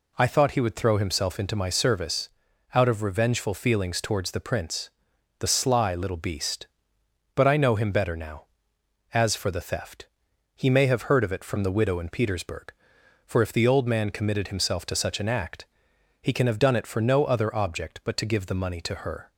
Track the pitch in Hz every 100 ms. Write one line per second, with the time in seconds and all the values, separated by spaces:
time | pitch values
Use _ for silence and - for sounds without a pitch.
0 | _ - 123 - 143 - 113 - 120 104
1 | 98 - 95 - 101 110 92 - 135 98
2 | 82 - - _ _ _ _ 127 123 107
3 | 104 95 117 120 - 95 123 107 90 -
4 | - 104 90 92 - 117 82 - - _
5 | _ _ _ _ - - 135 123 104 87
6 | 92 85 92 76 - - - _ _ _
7 | _ _ _ - 135 151 135 107 110 98
8 | 92 82 78 76 _ _ _ _ _ _
9 | _ 117 113 - 101 87 - 82 - -
10 | - _ _ _ _ _ 135 131 135 123
11 | - 139 101 90 - 104 95 98 104 87
12 | 87 - 113 87 - - - _ _ _
13 | _ _ _ 123 107 123 117 135 120 113
14 | 104 - 107 104 95 95 - 90 - 92
15 | 95 - 101 120 85 - - _ _ _
16 | _ _ - - 123 107 139 117 - 117
17 | 113 135 135 120 110 107 98 82 80 -
18 | - - 107 107 92 92 92 87 - 98
19 | 87 80 -